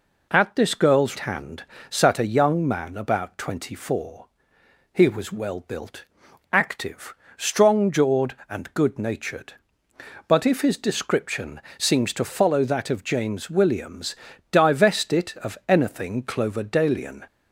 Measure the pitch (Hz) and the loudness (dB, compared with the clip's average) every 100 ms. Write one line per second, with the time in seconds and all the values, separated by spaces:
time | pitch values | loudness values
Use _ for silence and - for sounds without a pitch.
0 | _ _ _ 175 202 - 220 - 151 139 | _ _ _ 2 2 0 0 2 4 4
1 | 139 - - 82 69 80 - - - - | 2 -6 -8 -8 -10 -16 -18 -20 -12 2
2 | 143 - 110 120 143 165 160 90 82 95 | 2 4 0 2 2 2 -2 -4 -6 -10
3 | 107 104 90 - - 87 - - - 120 | -2 -2 -2 -10 -8 -8 -10 -14 -4 -4
4 | 82 78 - _ _ _ _ _ _ - | -4 -16 -20 _ _ _ _ _ _ 4
5 | 160 107 92 107 104 90 - 90 - - | 4 4 -10 -8 -6 -8 -10 -10 -10 -18
6 | - _ _ _ _ 190 - - - - | -20 _ _ _ _ 0 0 -8 -12 -12
7 | - - _ - - - 208 214 202 151 | -18 -20 _ -8 -6 4 6 6 2 2
8 | 139 135 131 - - 101 87 - 143 - | 2 2 -2 -6 -12 -12 -8 0 0 0
9 | 110 110 - - - - _ _ _ - | -6 -6 -8 -12 -16 -20 _ _ _ -20
10 | - - _ 165 254 262 285 - 226 - | -20 -20 _ 2 4 2 0 0 -4 -4
11 | - 165 - - 80 73 - - - 139 | -2 -2 -2 -8 -8 -14 -20 -6 0 2
12 | 117 - 120 - 196 143 131 139 - 117 | 2 -2 -6 2 2 4 0 -2 -2 -6
13 | - 131 110 101 - 165 196 101 - - | -2 -4 -2 -6 -4 0 2 0 -6 -12
14 | - - - - _ 170 160 139 208 - | -12 -12 -20 -20 _ 4 4 6 4 4
15 | - 151 175 - 113 - - 185 120 - | -2 -2 -2 -10 -10 -8 2 2 2 -4
16 | 90 117 123 - 110 104 107 160 156 117 | -6 -6 -4 -2 -2 -2 -2 0 2 0
17 | 67 67 - _ _ | -4 -16 -20 _ _